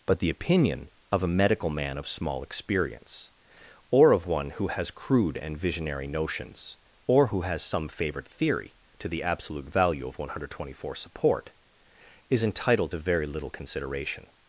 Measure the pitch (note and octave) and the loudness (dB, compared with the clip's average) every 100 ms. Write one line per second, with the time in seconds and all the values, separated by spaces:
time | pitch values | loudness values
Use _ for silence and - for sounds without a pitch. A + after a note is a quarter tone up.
0 | - F#2+ E2+ D2 - F3+ A#2+ C2 D2 _ | 2 2 2 -2 2 4 4 0 -10 _
1 | _ F#2+ F2+ F2+ G2+ G#2+ E2+ D2 C#2+ C#2 | _ 0 2 4 4 2 0 -2 -4 -6
2 | - - D#2 C2+ C#2 - - F#2+ D2 A1+ | -6 -6 -4 -4 -6 -10 -2 0 0 -4
3 | - - - _ _ - - - _ B2+ | -14 -14 -16 _ _ -20 -20 -20 _ 8
4 | D3+ G2+ F2+ D#2 C#2+ - F#2+ - E2+ - | 8 8 2 -2 -2 -4 -4 -2 -6 -8
5 | - C3 F2+ C2 D#2 D#2 F2 E2 D#2 C#2 | 0 2 2 -2 -8 -4 -2 -2 -4 -4
6 | C#2 D2+ D#2+ - - - - - _ _ | -4 -4 -4 -6 -10 -10 -12 -14 _ _
7 | - B2+ C3 G2 F2+ E2 - F2 D#2 - | 2 4 4 0 -2 0 0 0 -4 -4
8 | D#2 D2 - - D#3+ D#2+ - _ _ _ | -4 -4 -12 -2 0 0 -6 _ _ _
9 | F2 D#2+ E2 E2+ - D2 C2+ F#2+ F2+ D2+ | -6 -4 -2 -4 -4 -8 -2 2 4 2
10 | B1+ - C#2+ - C#2+ - C#2+ C2 D2 - | -6 -8 -8 -8 -10 -10 -10 -8 -10 -8
11 | - - D3+ D#2+ - _ _ _ _ _ | -12 0 2 2 -4 _ _ _ _ _
12 | - - _ B2 A2 - - A2+ E2 E2+ | -20 -20 _ 2 2 0 2 4 2 -2
13 | E2 F2 D2+ D2 C#2 - C#2 - C2+ C#2 | 0 0 0 -4 -8 -8 -6 -4 -4 -6
14 | C#2 - - _ | -6 -10 -16 _